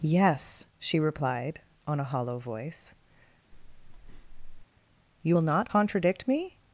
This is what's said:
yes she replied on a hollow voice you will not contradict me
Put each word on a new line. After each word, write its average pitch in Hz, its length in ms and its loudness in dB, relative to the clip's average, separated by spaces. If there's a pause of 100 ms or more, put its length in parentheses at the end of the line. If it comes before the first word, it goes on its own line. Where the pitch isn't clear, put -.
yes 160 600 4 (140)
she - 200 0
replied 147 640 -2 (240)
on 151 140 -2
a 139 100 -4
hollow 123 300 -2
voice 120 560 -6 (2250)
you 165 140 2
will 170 100 4
not 160 260 2
contradict 196 640 2
me 320 320 -2 (160)